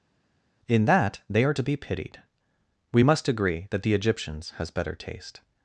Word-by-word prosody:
In 115 -2 +4
that, 100 - +3
they 110 +4 +3
are 150 +2 +2
to 135 - -2
be 145 +3 -1
pitied. 145 - -9 0.7
We 120 - +7
must 155 +3 +4
agree 95 -7 -1
that 100 -2 -3
the 110 -1 +2
Egyptians 90 -6 -2
has - - -6
better - - -5
taste. - - -13
110 Hz, 170 wpm, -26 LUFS, 100-130 Hz, 0.7 s, We